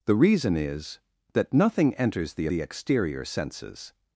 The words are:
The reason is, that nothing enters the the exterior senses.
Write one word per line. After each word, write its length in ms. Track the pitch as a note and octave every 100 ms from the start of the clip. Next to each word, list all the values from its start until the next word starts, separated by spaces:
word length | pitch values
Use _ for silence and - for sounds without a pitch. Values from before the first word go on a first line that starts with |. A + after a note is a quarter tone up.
The 100 | -
reason 420 | G#2+ F3+ G#3 B2 D#2+
is, 420 | D2 D2 D2+ - _ _ _
that 200 | A#2 -
nothing 400 | C3+ A3 - D3
enters 380 | - B2 F#2 D#2
the 140 | - D#2
the 160 | E2+
exterior 640 | D2 - - C3 E2+ C2+
senses. 680 | C2+ - C#2+ - G#1+ - - _ _